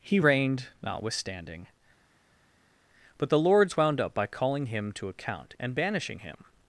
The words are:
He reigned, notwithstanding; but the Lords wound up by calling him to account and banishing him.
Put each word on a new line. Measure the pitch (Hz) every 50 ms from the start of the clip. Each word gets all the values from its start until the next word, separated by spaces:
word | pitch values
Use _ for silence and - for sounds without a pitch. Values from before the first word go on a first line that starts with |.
He | _ - 196
reigned, | 196 160 147 139 135 139 131 135 127 127 - _ _
notwithstanding; | - 110 95 - 101 110 - - - 95 95 90 85 82 82 82 95 - _ _ _ _ _ _ _ _ _ _ _ _ _ _ _ _ _ _ _ _ _ _ _ _ _ _ - - _
but | - 143 131
the | 151 147
Lords | 156 180 196 208 202 175 -
wound | - 156 156 147 127
up | 110 85 -
by | 110 101
calling | - - - 131 131 139 143 143
him | 113 113 107 101 104 101
to | - 107 95
account | 90 - - - 104 80 62 _ - _
and | 123 123 127
banishing | 139 165 196 214 170 - - 107 95
him. | 98 80 - _ - _ _ _ _